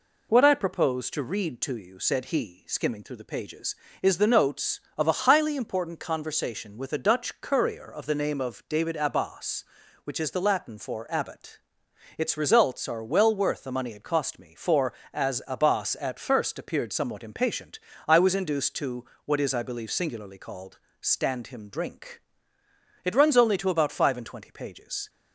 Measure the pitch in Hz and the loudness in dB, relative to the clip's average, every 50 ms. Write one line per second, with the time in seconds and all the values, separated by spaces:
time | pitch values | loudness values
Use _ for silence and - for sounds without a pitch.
0 | _ _ _ _ _ _ 220 247 262 294 285 285 - 180 - - 160 135 127 127 | _ _ _ _ _ _ 6 8 8 8 6 4 0 -4 2 2 2 2 2 0
1 | 123 - - 151 131 120 175 208 196 160 123 - - - 127 110 92 90 92 95 | -4 -4 -4 -4 -4 -2 -2 -2 -2 -2 -4 -4 -6 -4 -4 -6 -8 -12 -12 -6
2 | - - 147 131 123 - - 151 120 92 87 _ _ - - - - 139 113 104 | -2 0 0 -2 -2 -2 -2 -2 -2 -4 -10 _ _ -8 -6 -2 -2 -2 -4 -4
3 | 110 - 127 101 110 - 151 127 104 98 - 76 - - - _ - - - - | -10 -12 -12 -12 -10 -8 -6 -6 -6 -8 -12 -8 -8 -8 -8 _ -18 -20 -10 0
4 | - 190 175 156 208 220 247 208 151 139 139 - - - - - _ _ _ - | 2 2 4 4 4 6 6 6 6 4 0 -4 -6 -6 -6 -8 _ _ _ 0
5 | 151 156 151 - - 247 285 311 302 302 294 285 226 - - 185 175 160 170 165 | 2 2 2 2 6 6 6 6 6 0 -2 -4 -4 -2 -2 -2 -2 -2 -6 -10
6 | - - 160 160 147 156 147 - 156 127 110 - - 104 101 110 135 - 156 135 | -4 -4 -2 -2 -2 -4 -4 -2 -4 -4 -4 -6 -12 -12 -8 -8 -6 -4 -4 0
7 | 123 196 233 247 - - - _ - - 277 262 196 127 87 147 - - - 156 | 2 2 2 2 0 -10 -12 _ -4 0 2 2 2 2 -2 -4 -12 -12 -12 -10
8 | 143 147 151 147 147 151 147 139 131 123 110 - _ _ 151 156 165 165 156 151 | -2 -2 0 0 0 -2 0 -2 -2 -4 -4 -8 _ _ 0 0 0 0 -2 0
9 | 151 139 117 143 113 82 - - - - - - - _ - - - - - _ | -2 2 2 0 0 0 -6 -10 -8 -8 -8 -8 -10 _ -20 -20 -20 -20 -20 _
10 | _ - - - 160 143 - 185 180 208 196 180 - - 107 107 - - 120 110 | _ -8 -4 -4 -4 -2 -2 0 2 2 2 2 -2 -8 -12 -10 -8 -6 -6 -6
11 | 113 - 170 156 139 - - _ - - - _ _ _ _ _ _ _ _ _ | -4 -2 -2 -2 -2 -4 -8 _ -18 -20 -20 _ _ _ _ _ _ _ _ _
12 | - - - - 160 - - 151 151 135 214 240 185 131 123 - - - 120 113 | -20 -16 -4 -4 -2 -2 0 0 2 6 6 6 6 4 0 -6 -6 -6 -6 -6
13 | 113 110 143 185 220 226 220 190 196 175 110 - - 131 127 131 127 123 107 104 | -4 0 2 4 4 4 4 2 0 0 0 -2 -6 -6 -4 -4 -4 -4 -8 -12
14 | - - 170 160 139 - - - 92 80 82 - - - 165 143 131 123 - - | -6 0 0 0 0 -2 -10 -12 -20 -20 -20 -6 0 2 4 4 4 0 -4 -8
15 | - - - 151 139 135 127 120 - - 131 117 151 151 123 110 101 - - 135 | -20 -10 -4 -2 -2 -2 -2 -4 -6 -6 0 2 4 4 4 2 0 -6 -6 -4
16 | 143 131 127 - - - 269 226 - - - - - - 165 147 120 104 - - | -4 -6 -6 -6 -2 0 0 0 0 -2 -8 -10 -8 -4 -2 -2 -2 -2 -4 -4
17 | 143 123 110 98 117 107 107 - 247 233 - - 90 78 - - _ - - - | -4 -4 -4 -8 -10 -12 -2 0 0 0 0 -4 -10 -12 -18 -20 _ -20 -20 -12
18 | - - 160 170 180 190 170 196 185 151 147 143 - - _ - 147 131 123 123 | 2 4 6 6 6 4 2 0 -2 0 -2 -2 -2 -4 _ -4 -6 -4 -6 -6
19 | 117 _ _ _ _ - 147 143 143 127 135 120 117 123 123 120 113 107 - - | -10 _ _ _ _ -2 0 2 2 0 0 -2 -2 -4 -6 -6 -6 -6 -4 -4
20 | 180 156 120 107 104 98 98 95 - - 104 92 95 98 - _ _ _ _ _ | -4 -4 -4 -6 -10 -12 -14 -14 -12 -10 -10 -10 -10 -12 -16 _ _ _ _ _
21 | - - - - 156 139 131 123 113 - 127 113 104 101 - 151 175 143 - _ | -2 -2 -2 0 0 -2 -2 -2 -6 -10 -12 -12 -12 -8 -4 -4 -4 -4 -6 _
22 | - - - - _ _ _ _ _ _ _ _ _ _ _ _ _ _ _ _ | -18 -18 -18 -20 _ _ _ _ _ _ _ _ _ _ _ _ _ _ _ _
23 | _ 185 175 247 294 311 240 247 240 220 208 180 - 190 170 160 151 143 - - | _ 0 4 4 4 6 6 6 6 6 2 2 0 0 2 2 2 0 2 2
24 | 165 143 127 120 117 - - 113 - - _ - 135 104 90 - - _ - - | 2 2 2 0 -8 -10 -12 -14 -16 -16 _ -10 -10 -10 -10 -14 -14 _ -10 -10
25 | - - _ _ _ _ | -10 -12 _ _ _ _